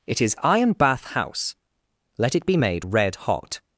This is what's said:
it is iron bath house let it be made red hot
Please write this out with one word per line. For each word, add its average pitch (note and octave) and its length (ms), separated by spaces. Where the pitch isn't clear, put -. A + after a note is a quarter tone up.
it - 140
is A2 220
iron A3 300
bath C3 400
house - 420
let A#2 180
it E3 100
be F#3+ 120
made F#2+ 300
red F#2+ 340
hot - 440